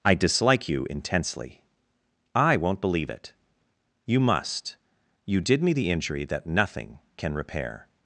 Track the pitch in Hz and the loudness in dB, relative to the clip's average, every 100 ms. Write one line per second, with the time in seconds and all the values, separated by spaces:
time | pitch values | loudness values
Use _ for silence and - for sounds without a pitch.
0 | 104 92 90 - 117 131 - 69 - 71 | 4 4 4 2 2 2 0 -4 -4 -6
1 | - 92 82 - 64 - _ _ _ _ | -2 -2 -2 -8 -12 -16 _ _ _ _
2 | _ _ _ 120 156 120 87 95 98 85 | _ _ _ 2 2 4 2 0 0 0
3 | 69 57 - _ _ _ _ _ _ _ | -2 -8 -16 _ _ _ _ _ _ _
4 | - 123 123 80 - - - - _ _ | -2 2 4 2 -2 -10 -10 -16 _ _
5 | _ _ - 98 101 143 175 147 90 85 | _ _ -2 0 2 2 2 0 0 0
6 | - 71 71 73 - 85 101 - 53 62 | -2 -6 -4 -6 -2 0 0 -4 -14 -18
7 | _ - 80 73 71 73 62 55 - _ | _ -8 -6 -6 -6 -8 -8 -12 -20 _